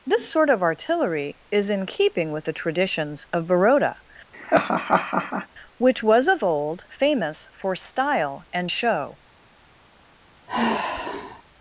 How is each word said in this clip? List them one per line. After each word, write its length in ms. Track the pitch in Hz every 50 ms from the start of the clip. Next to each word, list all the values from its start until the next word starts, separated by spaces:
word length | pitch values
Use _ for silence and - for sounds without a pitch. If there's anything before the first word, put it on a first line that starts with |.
| _
This 240 | 262 359 466 -
sort 220 | - - 320 311 285
of 140 | 254 196 180
artillery 760 | 165 160 - - - 330 349 294 190 160 151 143 143 - _ _ _
is 180 | 202 208 202 202
in 160 | 208 196 190
keeping 460 | - - - 392 403 - 196 160 160
with 140 | 151 151 -
the 80 | 160 151
traditions 760 | - - 165 156 170 190 180 - - 151 147 151 - - -
of 140 | - 175 165
Baroda, 560 | 165 185 175 185 220 277 285 175 123 - - - - - - - _ - - - - - - - - - - - - - - - - - - - - - 190 - - _ - - - _ _
which 220 | 233 254 254 -
was 280 | 226 214 220 240 269 339
of 160 | 381 320 214
old 420 | 185 160 147 147 151 165 185 - -
famous 580 | - - 269 294 302 240 175 151 156 - - - -
for 200 | - - 190 185
style 720 | - - - - - 269 285 285 202 156 139 139 139 - _
and 180 | - 180 180
show. 520 | 175 - - 233 233 202 156 135 - - _ _ _ _ _ _ _ _ _ _ _ _ _ _ _ _ _ _ _ _ _ _ _ _ _ _ - - 233 233 - - - - - - - - - - - - - - - _ _ _ _